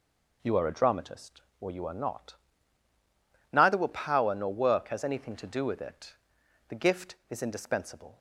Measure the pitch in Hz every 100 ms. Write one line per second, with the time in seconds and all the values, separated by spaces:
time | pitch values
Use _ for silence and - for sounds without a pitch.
0 | _ _ _ _ 120 104 80 80 127 98
1 | - - - - _ _ 98 90 82 90
2 | 131 - - - _ _ _ _ _ _
3 | _ _ _ _ _ 139 175 190 151 -
4 | - 143 110 98 101 101 127 104 - 117
5 | 143 135 - 101 98 123 135 92 69 -
6 | - _ _ _ _ _ _ 110 175 180
7 | - - _ 117 120 107 - 104 90 87
8 | 80 -